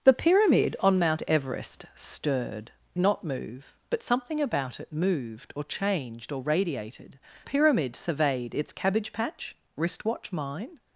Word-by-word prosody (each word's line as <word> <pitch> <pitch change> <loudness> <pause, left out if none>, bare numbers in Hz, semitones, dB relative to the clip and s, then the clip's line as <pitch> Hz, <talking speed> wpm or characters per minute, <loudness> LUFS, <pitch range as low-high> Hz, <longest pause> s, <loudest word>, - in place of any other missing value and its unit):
The 265 - +10
Pyramid 350 - +5
on 195 -1 +5
Mount 160 -3 +2
Everest 135 -5 -1
"stirred." 125 -6 -1 0.3
Not 195 +3 +3
move, 135 -4 -7 0.2
but 475 -1 0
something 260 - 0
about 140 - -1
it - - -12
moved, 150 - -2
or 145 - -4
changed, 145 - -3
or 135 - -4
radiated. 140 - -2 0.2
Pyramid 280 - +3
surveyed 140 -7 0
its 150 - -2
cabbage 205 +3 0
patch? 225 +9 -5 0.2
Wristwatch 195 +7 -2
mine? 175 - -6
160 Hz, 130 wpm, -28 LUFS, 135-220 Hz, 0.3 s, The